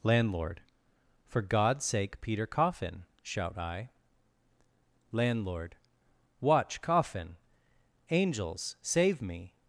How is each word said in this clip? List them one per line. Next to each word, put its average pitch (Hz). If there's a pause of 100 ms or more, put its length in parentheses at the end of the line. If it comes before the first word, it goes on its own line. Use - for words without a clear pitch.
"Landlord, 110 (640)
for 120
God's 110
sake, 101
Peter 110
Coffin!" 90 (160)
shout 87
I. 87 (1200)
"Landlord! 107 (640)
Watch! 139
Coffin! 95 (760)
Angels! 156
save 175
me!" 90 (140)